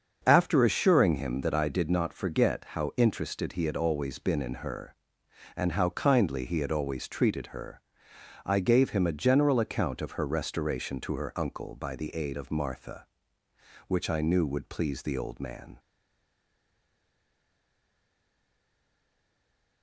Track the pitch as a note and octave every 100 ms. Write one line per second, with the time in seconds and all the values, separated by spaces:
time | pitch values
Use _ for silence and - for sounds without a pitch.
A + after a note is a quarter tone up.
0 | _ _ - D3+ - C#3 A#2+ - F#3+ E3
1 | G2 C#2+ C2+ B1+ D#2 D2+ D#2 D#2+ D#2+ F2
2 | E2+ - F#2 D#2+ A2 B1 - E2 D2+ -
3 | A#2+ - D#2 - D#2+ F2+ D#2 C#2+ E2 D2
4 | C#2 C2+ - D#2 B1 B1+ D2 G#1+ G1+ _
5 | _ _ _ _ - - F2+ E2 F2+ -
6 | C#3 C3 F2 C2+ B1+ E2 C#2 D2+ C#2 B1+
7 | - - A#2+ D2+ - B1 A1 - _ _
8 | _ - - - - G2+ F#2+ A#2+ C3+ G2+
9 | F2 D2+ B2+ C3+ D3 B2+ A2 - E2 B1+
10 | D2+ - D2 D2+ - - D2+ C2 - C2+
11 | - C#2 C#2+ - D#2 - G#1+ A1+ C#2+ C2
12 | D2+ D#2+ D2 C#2+ C2+ D#2 C#2 B1+ A#1+ G1+
13 | - _ _ _ _ _ - - _ F2+
14 | - D#2+ D#2 F2+ D2+ C#2+ C2+ - D#2 C#2
15 | D2+ C2 A1+ A#1 C2 A1+ - A#1 _ _
16 | _ _ _ _ _ _ _ _ _ _
17 | _ _ _ _ _ _ _ _ _ _
18 | _ _ _ _ _ _ _ _ _ _
19 | _ _ _ _ _ _ _ _